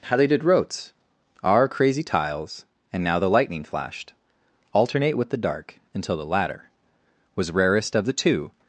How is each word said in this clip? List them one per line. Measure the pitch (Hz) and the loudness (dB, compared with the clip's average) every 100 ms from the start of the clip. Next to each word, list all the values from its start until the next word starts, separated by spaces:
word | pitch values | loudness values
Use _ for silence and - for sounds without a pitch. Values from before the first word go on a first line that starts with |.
how | - 123 | 0 2
they | 143 | 4
did | 147 | 2
rotes | 160 180 87 - - _ _ _ _ _ | 4 2 0 -10 -16 _ _ _ _ _
Our | - 107 131 | 2 4 2
crazy | - 135 135 | 2 0 0
tiles: | 160 85 76 76 78 - _ _ _ | -2 -2 -2 -6 -8 -14 _ _ _
and | 92 | -4
now | 87 87 | 0 0
the | 92 | 4
lightning | 110 139 82 | 2 2 -6
flashed | 73 73 67 - - _ _ _ _ _ _ | -8 -8 -8 -12 -20 _ _ _ _ _ _
Alternate | 101 120 139 147 | 0 2 0 -2
with | 123 120 | -2 -4
the | 123 | -2
dark, | 98 78 - _ _ | -4 -6 -12 _ _
until | 98 85 82 | -8 -4 -6
the | |
latter | 76 92 82 64 _ _ _ _ _ _ _ | -2 -2 -2 -6 _ _ _ _ _ _ _
Was | - 85 | -6 -2
rarest | 87 95 104 - | 2 4 2 0
of | 110 | -2
the | 104 | -2
two! | - 175 98 73 _ | 0 0 0 -4 _